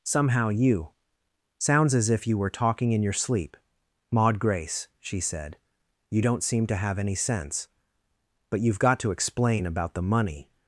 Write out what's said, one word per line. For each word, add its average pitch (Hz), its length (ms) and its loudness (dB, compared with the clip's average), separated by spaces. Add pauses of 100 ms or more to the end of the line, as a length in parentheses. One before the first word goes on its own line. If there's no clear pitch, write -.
"Somehow 123 460 2
you 107 400 2 (680)
sounds 147 340 4
as 113 160 2
if 110 180 2
you 110 100 2
were 98 120 0
talking 117 420 0
in 110 120 2
your 101 100 0
sleep, 98 420 -2 (560)
Maud 110 280 2
Grace," 92 480 -2 (120)
she - 200 -8
said, 78 380 -6 (520)
"you 107 120 0
don't 117 220 0
seem 113 240 0
to 107 80 -2
have 98 240 -4
any 101 160 -2
sense. 87 520 -6 (840)
But 104 120 -2
you've 110 180 0
got 127 220 4
to 110 100 -2
explain 110 560 -2
about 85 280 -4
the 90 60 -4
money!" 92 480 -2 (180)